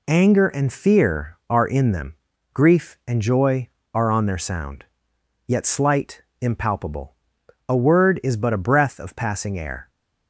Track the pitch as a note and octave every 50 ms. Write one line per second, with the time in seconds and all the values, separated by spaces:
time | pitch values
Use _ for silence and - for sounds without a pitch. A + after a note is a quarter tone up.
0 | _ - D#3 E3+ F#3 G3+ G#3 G3 G3 - - C#3 C#3 B2+ - - - G3 G#3+ G#3
1 | C#3+ F#2 D#2+ D2+ D2 D2+ - _ _ _ A#2 A#2 A2+ - - C3+ C3+ A#2 F#2+ E2
2 | C#2+ C#2 - _ _ _ _ _ _ _ _ - C#3 E3 F3 D#3+ - - - _
3 | _ - A#2+ A#2 G2+ A2+ B2+ B2+ C3+ C3+ C3 C3 B2 _ _ _ _ _ - A2+
4 | A#2 A2 A2 A2 G#2+ G2+ F#2+ E2+ - - F#2 E2 D2 C#2 C#2 C#2 - _ _ _
5 | _ _ _ _ _ _ _ _ _ - B2 A#2 - - - - C#3 D3 D3 C#3+
6 | - - - - _ _ _ _ B2+ A#2+ A2+ - A2+ A2 G2+ F2 - E2 D2+ D2
7 | C2+ - _ _ _ _ _ _ _ _ _ _ _ - B2+ B2+ A#2+ D3 E3 F3+
8 | F#3 F#3+ F#3 - - C3 A#2+ G#2 G#2+ A#2+ A2+ G2 F2 A2 C3+ D3 D3 C3 - -
9 | D2+ E2+ - - B2 A2 G2+ - - G#2 G2 F2+ D#2 C#2+ C2 A#1+ - _ _ _
10 | _ _ _ _ _